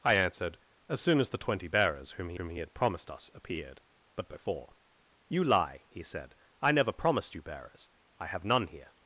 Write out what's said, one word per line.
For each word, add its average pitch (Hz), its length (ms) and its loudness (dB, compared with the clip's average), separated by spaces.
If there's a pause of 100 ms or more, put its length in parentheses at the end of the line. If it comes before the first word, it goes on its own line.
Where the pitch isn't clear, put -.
I 117 120 6
answered, 90 420 2 (320)
as 147 100 -2
soon 160 200 6
as 127 100 2
the - 80 -4
twenty 95 300 -2
bearers 80 460 2
whom 90 160 -8
he 87 100 -8
whom 87 160 -6
he 85 100 -8
had 80 140 -8
promised 95 360 0
us - 240 -10
appeared, 71 480 -10 (340)
but - 160 -8
before. 76 460 -6 (520)
"You 180 160 0
lie," 82 460 4
he 87 140 -12
said. 71 320 -10 (260)
"I 143 100 4
never 135 200 4
promised - 440 0
you 80 60 -8
bearers; 71 480 -12 (300)
I 85 80 -8
have 90 180 -8
none 113 220 2
here." 73 240 -16 (140)